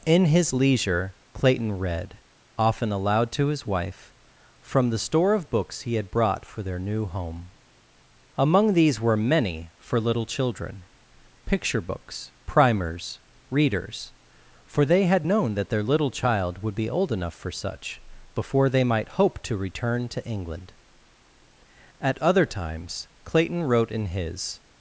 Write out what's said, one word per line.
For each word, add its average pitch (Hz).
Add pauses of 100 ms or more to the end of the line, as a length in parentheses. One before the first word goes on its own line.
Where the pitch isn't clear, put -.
In 175
his 165
leisure 113 (200)
Clayton 120
read, 90 (400)
often 113
aloud 104
to 143
his 147
wife, 92 (440)
from 127
the 113
store 170
of 190
books -
he 120
had 107
brought 110
for -
their 92
new 104
home. 85 (840)
Among 185
these 156
were 113
many 107
for -
little 113
children, 101 (600)
picture -
books, - (160)
primers, 98 (320)
readers, 131 (520)
for 147
they 175
had 175
known 165
that 98
their 107
little 143
child 95
would 101
be 110
old 160
enough 90
for -
such - (340)
before 135
they 127
might 113
hope -
to 110
return 117
to -
England. 90 (1300)
At -
other 175
times 82 (180)
Clayton 170
wrote 117
in 110
his 87 (220)